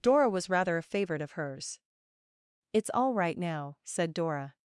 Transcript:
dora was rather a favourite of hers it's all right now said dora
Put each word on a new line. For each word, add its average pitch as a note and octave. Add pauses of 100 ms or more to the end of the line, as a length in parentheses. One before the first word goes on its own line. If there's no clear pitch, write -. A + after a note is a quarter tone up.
dora C4
was F#3
rather F#3
a E3
favourite E3+
of D3
hers C#3+ (920)
it's A3
all B3+
right F3
now D3+
said E3
dora D3 (180)